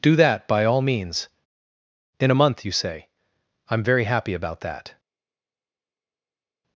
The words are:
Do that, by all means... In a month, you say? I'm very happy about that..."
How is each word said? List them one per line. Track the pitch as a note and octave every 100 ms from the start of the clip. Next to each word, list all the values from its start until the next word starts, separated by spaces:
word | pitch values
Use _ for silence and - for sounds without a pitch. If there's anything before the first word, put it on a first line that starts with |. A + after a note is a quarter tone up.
Do | D3+
that, | D#3 D3+ G#2+ -
by | G#2+
all | A2 B2+
means... | C3+ A#2+ F2+ F2 - _ _ _ _ _ _ _ _ _
In | C3+
a |
month, | C3 D3 A#2 G2+
you |
say? | - F#2 D#2+ - _ _ _ _ _ _
I'm | A2+
very | G#2+ B2+ A2
happy | A#2+ A2
about | F2 E2+ E2+
that..." | E2+ D2+ - _ _ _ _ _ _ _ _ _ _ _ _ _ _ _ _ _ _